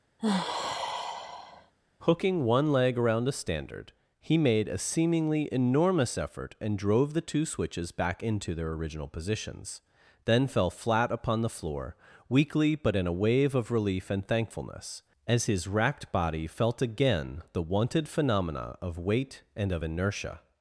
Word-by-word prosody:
Hooking 170 -2 +3
one 130 +7 +4
leg 125 -2 +4
around 120 0 +2
a - - +3
standard, 85 - -6 0.3
he 155 - +1
made 115 -9 +4
a - - -4
seemingly 160 -3 +2
enormous 130 - +3
effort 65 -1 -7
and 105 -1 -2
drove 110 +9 +2
the 165 - +1
two 155 -1 -1
switches 85 - -4
back 90 0 -3
into 105 -6 -3
their 80 0 -4
original 80 -3 -7
positions; 90 +7 -6 0.4
then 120 +4 +4
fell 90 -8 +1
flat 115 +1 +1
upon 115 -1 -1
the 115 - 0
floor, 75 - -7 0.3
weakly 150 +3 +4
but 110 -8 0
in 95 -2 +1
a 85 0 -2
wave 130 +7 +4
of 120 -3 0
relief 100 -3 0
and 100 -1 -3
thankfulness, 115 -2 -4 0.2
as 120 +1 +3
his 100 -5 0
racked 110 +8 0
body 80 -4 -1
felt 115 +7 -1
again 105 - +1
the 90 - -2
wonted 110 - 0
phenomena 95 - -1
of 90 -2 -7
weight 110 +10 -2
and 100 -3 -1
of 85 -1 -3
inertia. 90 +5 -3
110 Hz, 150 wpm, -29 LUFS, 90-135 Hz, 0.4 s, one